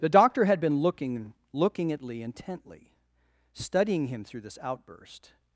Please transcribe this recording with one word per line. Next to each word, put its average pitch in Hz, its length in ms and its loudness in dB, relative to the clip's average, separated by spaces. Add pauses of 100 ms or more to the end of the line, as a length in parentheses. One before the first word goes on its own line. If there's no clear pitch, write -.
The 160 80 0
doctor 214 360 6
had 196 140 4
been 151 200 0
looking 127 560 -2 (180)
looking 170 380 0
at 147 100 -6
Lee 117 220 -10
intently, 113 720 -14 (580)
studying 185 540 0
him 120 160 -8
through 113 180 -12
this 104 180 -14
outburst. - 760 -12 (220)